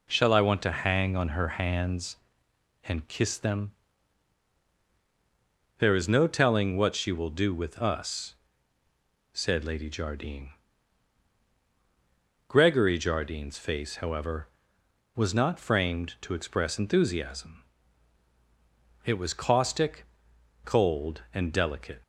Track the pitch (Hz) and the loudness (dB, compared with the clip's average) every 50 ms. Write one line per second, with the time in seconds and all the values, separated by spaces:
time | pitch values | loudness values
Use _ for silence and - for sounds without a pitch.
0 | _ _ - - 123 117 110 107 101 104 101 95 - 92 82 - - 98 92 95 | _ _ 0 4 4 6 6 6 6 6 2 2 0 -2 -2 0 0 2 2 4
1 | 95 95 92 92 90 82 73 87 87 82 - - 92 87 90 87 90 90 92 87 | 2 2 0 0 -2 -2 0 0 -2 -2 -2 -2 -2 0 0 0 0 -2 -2 -4
2 | 87 - - _ _ _ _ _ _ _ _ _ _ _ _ _ _ - 90 80 | -6 -10 -12 _ _ _ _ _ _ _ _ _ _ _ _ _ _ -6 -6 -6
3 | 76 _ - - 117 - - - - 110 101 101 104 104 _ _ _ _ _ _ | -6 _ -2 -2 -2 -2 -2 -4 -4 -2 -2 -2 -6 -8 _ _ _ _ _ _
4 | _ _ _ _ _ _ _ _ _ _ _ _ _ _ _ _ _ _ _ _ | _ _ _ _ _ _ _ _ _ _ _ _ _ _ _ _ _ _ _ _
5 | _ _ _ _ _ _ _ _ _ _ _ _ _ _ _ _ 117 107 98 95 | _ _ _ _ _ _ _ _ _ _ _ _ _ _ _ _ 2 4 4 4
6 | 85 92 113 131 165 160 - - 139 123 113 107 101 95 90 95 107 95 - - | 2 2 4 4 4 2 2 2 2 4 4 2 2 0 2 2 0 0 0 -2
7 | - 101 90 82 82 82 78 87 101 101 90 82 85 80 - - 120 107 80 - | -4 -4 -4 -2 -4 -6 -2 -2 -2 -2 -2 -4 -6 -8 -6 -4 -2 -2 -2 -2
8 | - - - - - - - _ _ _ _ _ _ _ _ _ _ _ _ _ | -6 -10 -10 -10 -12 -14 -18 _ _ _ _ _ _ _ _ _ _ _ _ _
9 | _ _ _ _ _ _ _ - - - 90 80 73 80 80 76 76 78 73 - | _ _ _ _ _ _ _ -4 -2 0 0 0 -2 -4 -6 -6 -6 -8 -8 -8
10 | 85 76 76 69 76 76 71 67 67 67 - _ _ _ _ _ _ _ _ _ | -8 -8 -8 -8 -8 -10 -10 -10 -14 -16 -18 _ _ _ _ _ _ _ _ _
11 | _ _ _ _ _ _ _ _ _ _ _ _ _ _ _ _ _ _ _ _ | _ _ _ _ _ _ _ _ _ _ _ _ _ _ _ _ _ _ _ _
12 | _ _ _ _ _ _ _ _ _ _ - 139 156 170 151 131 104 95 87 82 | _ _ _ _ _ _ _ _ _ _ 6 8 8 8 6 6 4 4 2 2
13 | 76 85 80 80 76 71 82 76 73 71 - - - - 80 73 73 - - - | 0 0 0 0 -2 -4 -6 -8 -8 -10 -12 -10 -6 -6 -4 -4 -6 -10 -10 -6
14 | 90 85 80 76 76 82 80 78 78 _ _ _ _ _ _ _ _ _ _ _ | -6 -4 -4 -4 -4 -4 -6 -6 -8 _ _ _ _ _ _ _ _ _ _ _
15 | _ _ _ 120 110 92 92 117 127 160 175 - - - 117 98 92 87 87 85 | _ _ _ -2 0 2 2 2 2 0 -2 -6 0 2 2 4 4 2 -2 -4
16 | 85 85 - _ - - 92 85 - - - 101 85 80 - - 104 98 - 185 | -6 -8 -10 _ -8 -6 -6 -6 -6 -4 -2 -2 -2 -2 -2 -4 -2 2 2 2
17 | 175 107 90 82 71 69 - - - 80 82 - _ _ _ _ _ _ _ _ | 2 2 0 -4 -6 -6 -10 -14 -16 -16 -20 -20 _ _ _ _ _ _ _ _
18 | _ _ _ _ _ _ _ _ _ _ _ _ _ _ _ _ _ _ _ _ | _ _ _ _ _ _ _ _ _ _ _ _ _ _ _ _ _ _ _ _
19 | _ 120 113 92 90 85 - - - - 120 123 127 - - - 160 151 - - | _ -2 -2 -2 -2 -6 -6 -4 2 2 4 4 2 0 0 -2 -2 -2 -2 -12
20 | - _ _ _ _ _ _ _ _ _ _ _ - - - 117 101 87 80 71 | -20 _ _ _ _ _ _ _ _ _ _ _ -8 0 2 4 4 4 0 -2
21 | 73 80 80 - - - - 98 90 82 76 95 87 78 73 67 - - 71 - | -4 -8 -8 -10 -16 -10 -4 -4 -4 -2 0 0 0 0 -2 -8 -12 -16 -16 -16
22 | _ | _